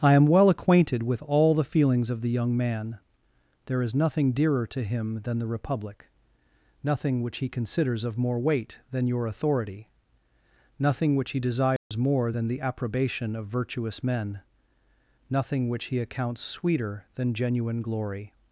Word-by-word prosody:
I 140 0 +9
am 140 +1 +9
well 185 +6 +8
acquainted 175 -9 +4
with 125 +2 -1
all 150 +2 +5
the 155 0 +2
feelings 130 -6 +3
of 120 -2 -3
the 120 - -1
young 120 0 0
man: 115 -2 -2 0.7
there 130 -1 0
is 120 - -3
nothing 145 -1 +2
dearer 140 -2 +2
to 130 +3 -5
him 110 0 -4
than 120 +2 -3
the 115 - -2
republic, 110 -2 -6 0.7
nothing 140 -3 0
which 120 -1 -5
he 130 - -2
considers 125 -1 -1
of 120 -2 -4
more 125 -1 0
weight 130 -4 -1
than 130 -1 -1
your 120 -1 -1
authority; 110 -4 -2 0.9
nothing 145 +1 +2
which 135 -2 -1
he 135 - -2
desires 125 -2 0
more 130 -2 +2
than 115 0 -2
the 125 +3 -3
approbation 125 -2 -2
of 110 -2 -7
virtuous 115 -1 -4
men; 110 -5 -3 0.9
nothing 135 -1 -1
which 120 -1 -4
he 125 - -2
accounts 120 0 -4
sweeter 115 - -2
than 125 -2 -1
genuine 115 -1 -1
glory. 105 -2 -6
125 Hz, 160 wpm, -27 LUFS, 115-135 Hz, 0.9 s, I